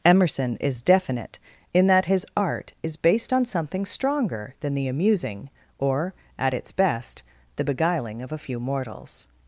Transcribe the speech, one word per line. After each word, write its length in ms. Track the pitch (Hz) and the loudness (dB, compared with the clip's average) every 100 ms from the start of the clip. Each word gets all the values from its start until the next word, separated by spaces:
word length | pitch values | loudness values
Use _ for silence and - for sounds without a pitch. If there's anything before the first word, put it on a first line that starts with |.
Emerson 540 | 170 190 180 - 127 120 | 6 6 4 0 -2 -2
is 220 | 139 123 | -2 -2
definite 560 | - 185 - 123 - - - - _ | 4 4 4 -6 -8 -14 -20 -20 _
in 120 | 180 190 | 2 6
that 180 | 185 | 4
his 200 | 180 190 - | 4 0 0
art 380 | - 180 117 - _ | -2 -2 -2 -8 _
is 160 | 160 156 | -8 0
based 340 | 165 220 - | 2 2 2
on 140 | 262 | 0
something 400 | 247 175 151 185 | 0 -2 -4 -4
stronger 680 | 196 - 269 294 214 110 107 - | -4 -2 -2 0 -2 -4 -8 -6
than 120 | 147 | -4
the 140 | 139 131 | -2 -2
amusing 640 | 135 202 196 123 101 139 _ _ _ | 0 2 2 0 -6 -12 _ _ _
or 360 | 139 135 180 - _ - | 0 0 -2 -8 _ -4
at 140 | 131 | -2
its 180 | 127 - | -2 -4
best 500 | - 190 117 - - - _ _ | 0 0 0 -6 -10 -12 _ _
the 80 | - | -4
beguiling 640 | 143 127 165 170 117 110 | -2 0 0 0 -4 -8
of 80 | 127 | -8
a 80 | 151 | -8
few 200 | - 120 | -6 -4
mortals. 720 | 123 135 123 - 135 - - _ | -2 -4 -4 -10 -12 -16 -16 _